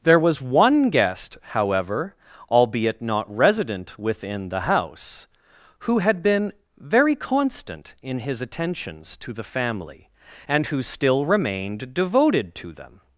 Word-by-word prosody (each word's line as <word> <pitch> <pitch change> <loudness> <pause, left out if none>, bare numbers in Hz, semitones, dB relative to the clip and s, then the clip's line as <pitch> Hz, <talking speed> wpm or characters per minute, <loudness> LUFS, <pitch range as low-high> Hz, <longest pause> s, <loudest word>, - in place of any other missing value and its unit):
There 165 0 +8
was 160 -3 +2
one 250 - +5
guest, 95 - 0
however, 100 - -2 0.3
albeit 115 -1 +2
not 110 -2 -3
resident 110 - +1
within 100 -3 -5
the 95 +1 -4
house, - - -2 0.5
who 230 0 +1
had 200 -3 +1
been 205 0 +2 0.2
very 275 - +3
constant 260 - -3
in 130 -1 -6
his 130 0 -5
attentions 125 - -6
to 125 - -11
the 115 -1 -9
family, 115 -6 -6 0.4
and 150 +1 +1
who 140 -4 -3
still 135 +2 +1
remained 105 - -1
devoted 185 - +2
to 85 -1 -11
them. - - -20
130 Hz, 130 wpm, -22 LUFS, -, 0.5 s, There